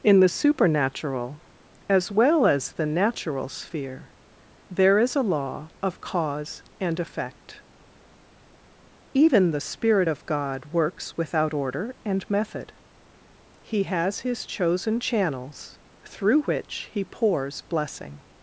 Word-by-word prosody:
In 200 -2 +8
the 185 -1 +8
supernatural 150 - +1 0.5
as 190 -1 +3
well 260 +9 +5
as 140 -2 +2
the 155 - -2
natural 160 - -1
sphere, 135 -3 -8 0.6
there 190 +2 +5
is 250 +4 +2
a 275 - +4
law 155 - -3
of 190 -2 -2
cause 150 -3 -4 0.2
and 175 -2 -2
effect. 165 - -8 1.5
Even 265 - +6
the 145 -2 -2
Spirit 195 +4 +2
of 155 -4 -2
God 140 -3 -3
works 165 +2 -2
without 155 -2 0
order 145 - -3
and 195 -3 -2
method; 205 +1 -3 0.9
He 210 -3 -1
has 185 +1 -1
His 245 -1 -3
chosen 185 +6 0
channels 150 - -3 0.3
through 225 +10 +2
which - - -4
He 200 -2 -2
pours 175 - -1
blessing. 150 - -5
175 Hz, 120 wpm, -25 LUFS, 150-205 Hz, 1.5 s, In